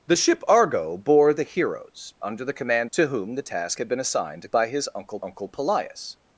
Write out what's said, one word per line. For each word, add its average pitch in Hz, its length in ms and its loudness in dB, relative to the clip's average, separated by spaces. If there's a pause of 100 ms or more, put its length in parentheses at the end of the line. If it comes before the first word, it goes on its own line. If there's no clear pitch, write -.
The 170 80 6
ship - 320 2
Argo 123 500 4
bore 147 340 6
the 151 120 -2
heroes, - 800 -6
under 110 200 -6
the 135 140 -6
command 117 340 0
to 160 160 4
whom 120 280 -4
the 143 120 -6
task 87 320 -4
had 120 100 -4
been 123 120 -2
assigned 87 500 -4
by 113 180 2
his 139 280 -4
uncle 101 280 -10
uncle 95 260 -10
Pelias. - 720 -4 (200)